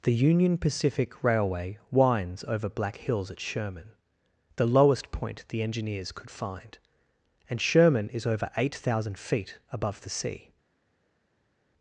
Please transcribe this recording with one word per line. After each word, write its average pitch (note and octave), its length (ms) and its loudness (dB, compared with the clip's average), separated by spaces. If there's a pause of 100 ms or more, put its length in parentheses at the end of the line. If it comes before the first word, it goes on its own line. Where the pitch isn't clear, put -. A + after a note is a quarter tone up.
The B2 100 2
Union E3+ 440 4
Pacific - 640 -2
Railway G2+ 540 0 (140)
winds A#2 560 2
over G#2+ 220 -2
Black G2+ 280 -4
Hills G2+ 320 -4
at - 100 -14
Sherman, G2+ 520 -8 (640)
the A#2+ 100 2
lowest C3 460 4
point - 380 -8
the A2+ 120 -4
engineers G#2+ 500 -6
could - 200 -16
find, F#2+ 480 -12 (680)
and A#2+ 140 -6
Sherman C#3+ 480 4
is A#2 160 -8
over A2+ 320 0
eight C#3 160 0
thousand A2 460 -4
feet - 400 -6 (120)
above G#2+ 300 -6
the - 80 -14
sea. - 420 -8 (1300)